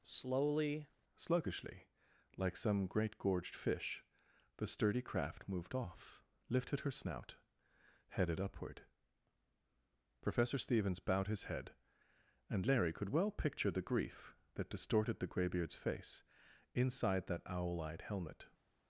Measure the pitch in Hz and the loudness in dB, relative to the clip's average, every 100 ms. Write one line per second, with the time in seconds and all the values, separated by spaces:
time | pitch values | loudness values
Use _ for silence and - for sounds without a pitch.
0 | - - 131 131 147 147 151 151 147 _ | -8 -6 0 2 4 2 0 -2 -6 _
1 | _ - - 170 101 - - 95 - _ | _ -14 0 2 2 -4 -8 -14 -20 _
2 | _ _ _ - 92 - 110 101 92 107 | _ _ _ -2 0 2 2 4 2 2
3 | 110 - 101 90 - - - 82 - - | 0 0 2 2 0 -2 0 0 -2 -8
4 | _ _ _ _ _ - 107 - 104 117 | _ _ _ _ _ -6 -4 2 2 2
5 | 123 98 73 - - 92 85 - 85 - | -2 -2 -2 -4 -4 -4 -2 -4 -4 -10
6 | - - _ _ _ 127 - - 143 - | -18 -20 _ _ _ -2 0 -2 -2 -4
7 | 87 64 - - _ _ _ _ - _ | -4 -6 -8 -18 _ _ _ _ -20 _
8 | _ - 87 82 95 - - - - _ | _ 0 2 2 -2 -4 -10 -10 -18 _
9 | _ _ _ _ _ _ _ _ _ _ | _ _ _ _ _ _ _ _ _ _
10 | _ _ - 110 120 131 - 117 98 90 | _ _ 0 2 2 0 2 4 4 0
11 | - 95 98 107 - 78 62 - _ _ | 2 2 2 -2 -2 -6 -6 -16 _ _
12 | _ _ _ _ _ 104 101 131 87 - | _ _ _ _ _ 0 2 4 2 0
13 | 95 139 208 - 151 - 104 92 90 123 | 0 2 2 0 -2 0 0 0 0 0
14 | 69 - - - _ - 92 - - 110 | 0 -6 -18 -20 _ -8 -6 -4 2 4
15 | 107 107 90 - 90 90 82 - - 78 | 4 -2 -2 0 2 2 -2 -2 -2 -2
16 | - - _ _ - - _ 120 127 - | -6 -10 _ _ -20 -20 _ 0 0 2
17 | 110 95 - 87 - 90 87 87 78 80 | 2 2 0 -4 -2 0 0 0 -2 -6
18 | - 101 82 - - _ _ _ | -4 -4 -4 -8 -18 _ _ _